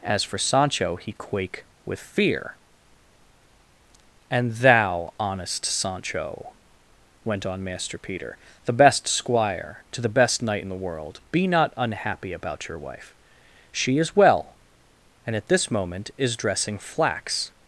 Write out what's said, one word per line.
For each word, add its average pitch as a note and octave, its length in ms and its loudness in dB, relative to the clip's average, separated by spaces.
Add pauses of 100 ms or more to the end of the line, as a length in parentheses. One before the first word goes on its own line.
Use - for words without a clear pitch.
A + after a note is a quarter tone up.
As G#2 200 0
for - 140 -6
Sancho, C3 580 2
he - 180 -10
quake - 520 -6 (200)
with G2 140 -6
fear. - 580 -2 (1700)
"And B2 240 2
thou, A2 680 6
honest F#2+ 460 -4
Sancho," - 880 -6 (720)
went G#2 220 -2
on F#2+ 180 -4
Master F2+ 340 -8
Peter, - 400 -8 (280)
"the B2+ 80 0
best C3 340 6
squire G#2 840 -2
to - 100 -10
the A#2 80 -2
best A#2+ 320 2
knight G#2+ 220 -2
in F#2+ 80 -10
the F#2 60 -8
world, E2 460 -8 (100)
be F3+ 160 0
not E3 300 2
unhappy G#2+ 560 -4
about E2 360 -8
your E2 100 -10
wife. C2+ 360 -14 (560)
She C3 280 0
is D#3+ 160 0
well, D3+ 420 6 (680)
and A2+ 100 -2
at G#2 140 -4
this F3+ 220 4
moment F#2+ 460 -4
is B2 200 -2
dressing G2+ 420 -2
flax. - 720 -4 (160)